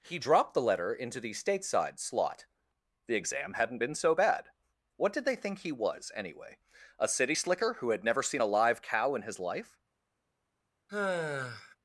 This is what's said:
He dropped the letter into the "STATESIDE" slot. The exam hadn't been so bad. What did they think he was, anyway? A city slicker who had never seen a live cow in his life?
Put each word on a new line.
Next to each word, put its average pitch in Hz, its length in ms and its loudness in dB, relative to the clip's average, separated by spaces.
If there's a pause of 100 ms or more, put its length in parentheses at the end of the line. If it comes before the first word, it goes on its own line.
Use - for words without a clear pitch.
He 175 140 -8
dropped 151 380 4
the 143 80 4
letter 95 300 2
into 123 260 -6
the 113 140 -8
"STATESIDE" 104 640 0
slot. - 460 -2 (600)
The 117 100 0
exam 85 380 -4
hadn't 117 280 0
been 131 160 0
so 165 200 4
bad. 185 340 2 (460)
What 202 180 0
did 277 120 -4
they 262 100 2
think 196 240 -6
he 170 120 -6
was, 98 440 -4
anyway? - 440 -10 (400)
A 110 100 2
city 135 260 2
slicker 175 420 0
who 120 160 -2
had 101 140 0
never 117 180 4
seen 127 200 0
a 113 40 6
live 107 360 4
cow 123 340 0
in 113 60 -4
his 104 180 -10
life? 98 400 -6 (2000)